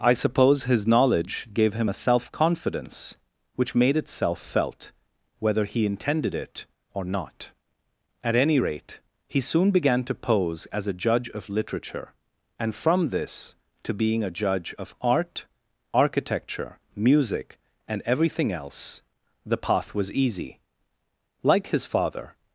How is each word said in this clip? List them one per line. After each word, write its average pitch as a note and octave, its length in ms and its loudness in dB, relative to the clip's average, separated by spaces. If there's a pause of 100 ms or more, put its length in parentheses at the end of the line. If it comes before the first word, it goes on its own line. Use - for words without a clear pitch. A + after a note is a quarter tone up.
I B2 100 6
suppose C3+ 500 4
his A#2+ 240 2
knowledge A2+ 640 2
gave A2 220 2
him A2+ 120 0
a G2 140 -2
self B2 320 2
confidence F#2+ 840 -2 (380)
which B2 200 0
made B2+ 220 4
itself F2 420 -2
felt - 540 -4 (460)
whether G#2+ 260 2
he A2 200 0
intended A2 480 -2
it - 320 -10 (280)
or F#2+ 100 -6
not; F#2 480 -8 (720)
at A#2 100 0
any C#3+ 260 4
rate, E2 420 -4 (280)
he C#3 120 0
soon F3+ 320 2
began C#3 320 2
to B2 100 -4
pose F2+ 520 0
as G2+ 200 -6
a G2 80 -2
judge A#2 360 0
of G#2+ 200 -10
literature, G2 640 -6 (460)
and A2+ 160 -2
from F3 320 2
this - 480 -4 (260)
to - 100 -6
being A2 300 0
a G2 80 -2
judge F#2+ 480 -2
of - 220 -10
art, C3+ 460 -2 (480)
architecture, A2 840 -2 (160)
music A2 640 2 (300)
and G#2 180 -4
everything C#3 460 0
else, - 500 -8 (440)
the A2 120 -2
path - 380 -2
was G2 160 -2
easy. G2 480 -2 (840)
Like F3+ 260 2
his - 180 -2
father E2+ 500 -4 (180)